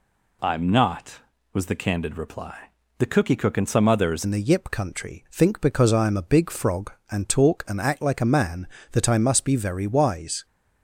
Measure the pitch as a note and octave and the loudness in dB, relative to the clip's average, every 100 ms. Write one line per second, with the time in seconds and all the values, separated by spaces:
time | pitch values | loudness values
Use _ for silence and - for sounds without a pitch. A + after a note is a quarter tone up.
0 | _ _ _ _ F2+ E2 F2 A2 G#2+ E2+ | _ _ _ _ -4 -2 2 2 2 -2
1 | - - _ _ _ G#2 F2+ G2 A2 F2 | -14 -20 _ _ _ -6 -4 -4 -2 -2
2 | E2 D2+ D#2 - E2 - - _ _ _ | -4 -8 -12 -12 -14 -16 -20 _ _ _
3 | B2 G3+ G#3 B2+ A2 G#2 G2 A2+ G#2+ A2 | 0 2 2 0 0 -2 0 2 4 4
4 | F2 D#2+ G2+ G#2 G#2 F3+ - - F#2+ - | 0 -2 -4 -4 0 0 0 -6 -6 -8
5 | F2 E2+ _ - F3 G#3+ C#3 - A#2+ A2+ | -12 -16 _ 0 0 2 -2 4 4 4
6 | A2 G2+ F2+ D3+ F3 - A2+ F2+ G#2 - | 2 -2 2 2 2 -4 -2 -2 -8 -18
7 | _ G#2 G2 - C#3+ F3 - G2+ A#2 D3 | _ -6 0 4 4 2 -6 -4 -4 -2
8 | C#3+ C3 A#2 C#3+ G2+ E2+ F2+ - - A#2 | -4 0 2 2 0 -4 -12 -18 -4 0
9 | - A2+ A#2 C#3 - C3+ G2+ F2+ G2+ C3 | 2 2 2 0 0 -2 -2 -4 -2 2
10 | C#3+ E2+ E2 - - _ _ _ | 2 0 -8 -12 -12 _ _ _